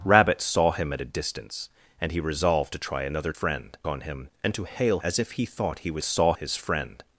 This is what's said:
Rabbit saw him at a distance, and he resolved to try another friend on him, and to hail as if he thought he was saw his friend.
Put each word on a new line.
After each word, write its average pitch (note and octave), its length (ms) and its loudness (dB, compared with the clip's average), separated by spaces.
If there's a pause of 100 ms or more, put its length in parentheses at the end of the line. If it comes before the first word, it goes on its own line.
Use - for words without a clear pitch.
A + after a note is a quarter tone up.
Rabbit G2+ 380 8
saw E2+ 300 2
him D#2+ 220 -4
at C#2 80 -6
a C2 100 -10
distance, - 580 -10 (300)
and E2 120 -4
he E2+ 80 -2
resolved D#2 540 2
to D2 60 -10
try C2+ 240 -6
another D2+ 300 -4
friend C#2 560 -6
on C#2+ 140 -4
him, C#2 300 -10 (120)
and G#2+ 120 0
to G2+ 100 -6
hail A2 380 0
as F2+ 160 -2
if A#2 140 -4
he B2 140 -4
thought F2 320 -4
he E2+ 120 -6
was D#2 140 -4
saw E2+ 300 4
his - 240 -6
friend. C2+ 460 -4 (160)